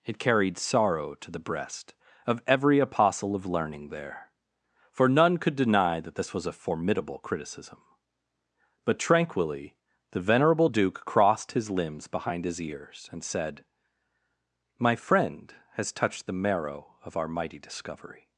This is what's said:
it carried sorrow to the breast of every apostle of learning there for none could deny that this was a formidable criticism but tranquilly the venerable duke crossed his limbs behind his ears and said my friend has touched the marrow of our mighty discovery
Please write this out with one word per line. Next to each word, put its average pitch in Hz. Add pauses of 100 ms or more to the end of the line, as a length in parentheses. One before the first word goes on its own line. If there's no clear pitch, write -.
it 110
carried 101
sorrow 85
to -
the 85
breast - (320)
of 120
every 139
apostle 104
of 92
learning 76
there 73 (600)
for 131
none 165
could 165
deny 101
that 82
this -
was 85
a 80
formidable 82
criticism - (1000)
but 110
tranquilly 85 (340)
the 95
venerable 147
duke 107
crossed 107
his 107
limbs 80
behind 87
his 87
ears 73
and 85
said 78 (1120)
my 120
friend 113 (200)
has -
touched -
the 92
marrow 80
of -
our 80
mighty 80
discovery - (100)